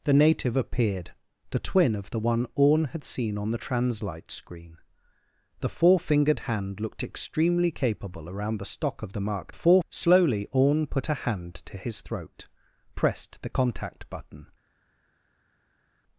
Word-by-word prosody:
The 145 Hz, -, +2 dB
native 145 Hz, -4 st, +4 dB
appeared 105 Hz, -8 st, -1 dB, 0.4 s
the -, -, 0 dB
twin 170 Hz, -, +3 dB
of 100 Hz, -1 st, -8 dB
the 115 Hz, -, -3 dB
one 120 Hz, +2 st, 0 dB
Orne 150 Hz, +3 st, +5 dB
had 150 Hz, +2 st, -7 dB
seen 110 Hz, -5 st, +1 dB
on 105 Hz, +2 st, -3 dB
the 115 Hz, -, -1 dB
translite 115 Hz, -10 st, -2 dB
screen. 85 Hz, -1 st, -5 dB, 0.8 s
The -, -, -2 dB
four 180 Hz, +2 st, +5 dB
fingered 150 Hz, -1 st, +2 dB
hand 100 Hz, -4 st, -4 dB
looked 110 Hz, 0 st, -5 dB
extremely 175 Hz, +2 st, +1 dB
capable 100 Hz, -, -4 dB
around 105 Hz, +4 st, -4 dB
the 100 Hz, -, -4 dB
stock -, -, -1 dB
of 100 Hz, -3 st, -7 dB
the 105 Hz, -, -4 dB
Mark 100 Hz, -2 st, -5 dB
four. 180 Hz, +2 st, +5 dB
Slowly, 170 Hz, -, +4 dB
Orne 145 Hz, +4 st, +3 dB
put 135 Hz, +2 st, -3 dB
a -, -, +3 dB
hand 90 Hz, -, -5 dB
to -, -, -12 dB
his 105 Hz, +3 st, -3 dB
throat, -, -, -9 dB, 0.5 s
pressed -, -, -1 dB
the -, -, -6 dB
contact 125 Hz, -5 st, -3 dB
button. 75 Hz, -1 st, -13 dB
120 Hz, 150 wpm, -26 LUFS, 100-150 Hz, 0.8 s, Orne